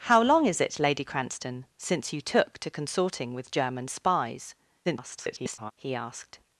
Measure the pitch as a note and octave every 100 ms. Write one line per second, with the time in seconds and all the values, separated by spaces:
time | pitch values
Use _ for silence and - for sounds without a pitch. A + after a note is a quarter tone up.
0 | - A#3 A#3+ D#4+ C4+ E3 - - C#3+ C#3+
1 | C#3 C#3 B2 - B2+ B2+ C3 _ - E3+
2 | - D3+ - A#3 - - D#3 - D3 -
3 | F#3 - B2 B2 B2+ D3+ B2+ B2+ B2+ -
4 | F#3 F3+ A#2 B2+ - - _ _ F3+ B2+
5 | - - - - B2+ - A2 _ C#3 B2
6 | A#2 - - - _